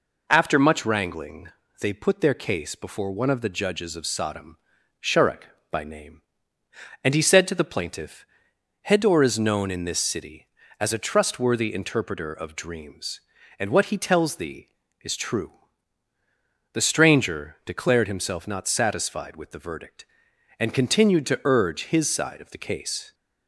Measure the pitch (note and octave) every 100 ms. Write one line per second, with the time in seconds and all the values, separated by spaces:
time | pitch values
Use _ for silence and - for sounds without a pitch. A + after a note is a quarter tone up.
0 | _ _ _ D3+ E3 C#3+ C#3+ D#3 A2 G#2+
1 | F2+ D#2+ D2+ D#2 E2+ _ _ _ G#2 G2
2 | - F#3+ D#3 B2 - F2+ D2 - G2+ -
3 | G2 G2 C3 C3 A2+ F2+ G2 F2+ E2+ E2+
4 | D#2 - D#2+ D2+ D2+ - _ _ _ _
5 | - F3+ A#2 - - _ _ D#2+ D2+ D2+
6 | D2 D#2 _ _ _ _ _ - - -
7 | - D3+ D3+ F#3+ F#3 F#3 D#3+ - E2+ -
8 | D2+ - _ _ _ _ _ _ - G#3
9 | G#3+ E3 C3 A2 G#2+ G#2 G2 F#2 F2 E2
10 | - E2+ D2+ D#2 _ _ _ _ G#2 A2
11 | - G#3 G3 - B2 A#2 A2 F#2+ F#2+ A#2
12 | G#2 F2+ D#2 D2+ D#2+ D#2+ E2+ E2 D2+ C#2+
13 | - - _ _ - _ G2+ D#3+ G3+ G3+
14 | - F3 D#3+ - D#2+ C#2 _ _ _ _
15 | - - - A2 D2+ _ _ _ _ _
16 | _ _ _ _ _ _ _ A#2 - -
17 | D#3+ C#3+ G#2+ D#2 D2 - - - - B2
18 | G2+ F#2+ - F2 G#2+ G2 - - A2 F#2+
19 | - E2+ C#2+ D#2 D2+ D#2+ F2 D#2+ - -
20 | - _ _ _ _ _ A2+ - B2 -
21 | G#3+ F3 B2+ C3 C#3+ B2+ F2+ D#2 - D#3+
22 | D3+ - C2+ C#2+ - - - F2 - -
23 | - _ _ _